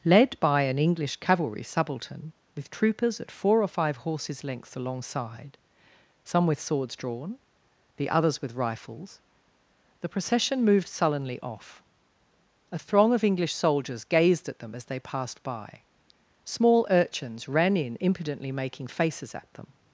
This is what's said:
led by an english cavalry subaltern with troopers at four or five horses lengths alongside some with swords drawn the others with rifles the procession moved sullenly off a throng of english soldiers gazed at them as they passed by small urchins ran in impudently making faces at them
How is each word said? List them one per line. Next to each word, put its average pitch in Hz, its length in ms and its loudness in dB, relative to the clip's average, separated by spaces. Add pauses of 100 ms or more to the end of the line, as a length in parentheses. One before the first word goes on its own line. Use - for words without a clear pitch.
led 202 360 6
by 143 240 4
an 135 160 0
english 160 380 0
cavalry 165 440 0
subaltern 143 720 -6 (220)
with 147 140 -12
troopers 220 500 -2
at - 120 -12
four 214 300 2
or 190 60 0
five 151 300 -2
horses 156 460 -8
lengths 131 320 -10
alongside 127 840 -8 (680)
some 175 220 2
with 156 140 0
swords 135 360 -2
drawn 135 400 -8 (600)
the 143 100 -2
others 160 320 2
with 117 140 -6
rifles 120 680 -6 (800)
the 170 80 -6
procession 240 560 0
moved 202 240 4
sullenly 143 540 0
off - 420 -12 (880)
a 180 60 -8
throng 214 340 4
of 226 120 2
english 180 300 2
soldiers 143 520 -2
gazed 170 420 4
at 131 120 -10
them 110 140 -12
as 120 120 -12
they 131 140 -8
passed - 440 -8
by 117 380 -10 (640)
small 233 440 4
urchins 139 560 0
ran 170 300 2
in 123 240 -2
impudently 151 520 -2
making 135 360 -6
faces - 460 -2
at - 180 -14
them - 160 -16 (260)